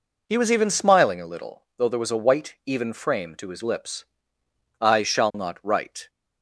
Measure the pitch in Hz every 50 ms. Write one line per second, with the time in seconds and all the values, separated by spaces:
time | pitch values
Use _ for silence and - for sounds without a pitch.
0 | _ _ _ _ _ _ 208 240 240 214 240 220 214 208 - - - 196 190 185
1 | 147 107 90 90 87 82 85 82 67 57 - _ _ _ _ - 123 117 120 117
2 | 117 113 117 113 107 127 135 151 147 - - _ _ 135 135 123 120 113 107 -
3 | - 156 135 104 87 82 78 - - 92 90 90 113 117 101 - _ - - -
4 | - _ _ _ _ _ _ _ _ _ _ _ _ _ _ _ 113 110 110 110
5 | 104 - - - 117 107 104 104 95 87 87 - _ 101 104 87 67 - _ -
6 | - _ _ _ _ _ _ _